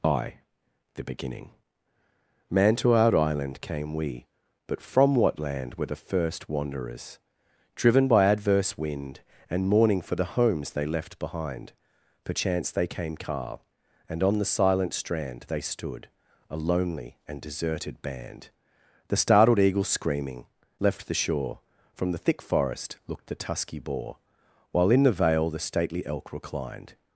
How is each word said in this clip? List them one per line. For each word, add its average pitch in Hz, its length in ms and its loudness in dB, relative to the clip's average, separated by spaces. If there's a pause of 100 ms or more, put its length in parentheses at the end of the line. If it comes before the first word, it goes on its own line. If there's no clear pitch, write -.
I. 64 340 0 (580)
THE 67 80 -10
BEGINNING. 60 480 -10 (960)
Man 98 280 4
to 123 160 4
our 113 220 6
island 73 460 0
came; 76 320 -6
we 73 320 -4 (400)
but - 160 -4
from 139 340 4
what 107 220 4
land 69 380 -6
Were 80 100 -2
the 78 100 -6
first 85 540 -4
wanderers? 69 720 -6 (560)
Driven 127 320 6
by 107 180 6
adverse 101 520 2
wind, 71 420 -6 (280)
And 95 220 0
mourning 104 320 4
for - 140 -4
the 87 100 0 (140)
homes 92 320 0
they 73 160 -4
left 78 320 -6
behind, 73 540 -8 (500)
Perchance 90 480 -2
they 90 160 0
came; 80 320 -6
car 62 420 -8 (500)
and 85 140 -2
on 101 160 4
the 104 60 0
silent 95 500 2
strand 69 520 -6
They 76 160 -4
stood 62 460 -8 (420)
a 78 80 -6
lonely 85 580 -2 (100)
and 73 140 -8
deserted 76 640 -6
band: 60 480 -10 (580)
The 101 80 0
startled 110 420 6
eagle, 98 260 4
screaming, 69 600 -4 (340)
left - 300 0
the 82 60 -2
shore. 69 460 -4 (340)
From 90 180 -2
the 85 60 -4
thick - 240 0
forest 69 640 -2
looked - 220 -10
the - 60 -6
tusky - 440 -8
boar, 67 400 -8 (540)
While 90 180 4
in 135 140 6
the 135 80 6
vale 82 360 2
the 78 100 -4
stately 85 460 -4
elk 73 300 -8
reclined. 55 640 -10 (180)